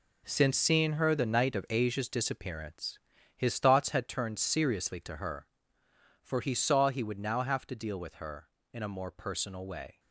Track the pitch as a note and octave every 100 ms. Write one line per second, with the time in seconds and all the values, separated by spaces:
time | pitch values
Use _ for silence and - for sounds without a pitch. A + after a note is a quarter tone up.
0 | _ _ - - C#3 - - D#3+ D#3 D3+
1 | D#3+ D3+ A2+ A#2 C3 G#2+ - A2+ B2 B2+
2 | B2 A#2+ - - F#2+ D#2+ D#2 - - -
3 | _ _ _ _ B2 - C3+ C3+ - C#3
4 | B2 - A2+ G#2+ - D#3 D3+ G2 - F2
5 | - D#2 F#2 C#2+ _ _ _ _ _ _
6 | _ _ - B2+ C#3 B2 - C#3 C#3 C3
7 | G#2+ G2+ G#2 A#2 B2+ C3+ - A#2 A2 F#2+
8 | E2+ - D#2 D2 - _ _ A#2 G#2+ F#2+
9 | F#2 - G2+ F#2 G2+ F#2+ F#2+ E2 C2 _
10 | _